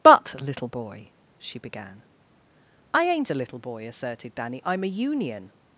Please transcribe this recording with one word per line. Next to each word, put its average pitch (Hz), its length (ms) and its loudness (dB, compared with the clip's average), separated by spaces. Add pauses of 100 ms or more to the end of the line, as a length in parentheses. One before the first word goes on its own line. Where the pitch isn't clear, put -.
"But, - 380 10
little 135 260 -6
boy" 107 440 -10 (260)
she - 220 -12
began. 104 440 -14 (920)
"I 320 120 4
ain't 330 260 0
a 151 60 0
little 127 240 -4
boy," 113 280 -10
asserted 117 480 -10
Danny. 123 300 -8
"I'm 185 180 -2
a 190 40 -2
union." 190 640 -4 (260)